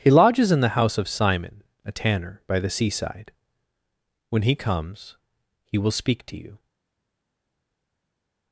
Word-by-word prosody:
He 140 - +7
lodges 225 - +7
in 155 -5 +4
the 120 -4 +1
house 115 -2 +2
of 105 -3 -2
Simon 100 0 -1 0.2
a 100 - -9
tanner, 100 -2 -3
by 95 -1 0
the 100 +1 -3
seaside. 105 +2 -4 1.0
When 110 -2 0
he 130 +5 +4
comes, 95 - -6 0.5
he 105 - -4
will 105 +1 +1
speak 120 +2 -2
to - - -12
you.' 105 -1 -18
105 Hz, 140 wpm, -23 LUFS, 95-120 Hz, 1.0 s, He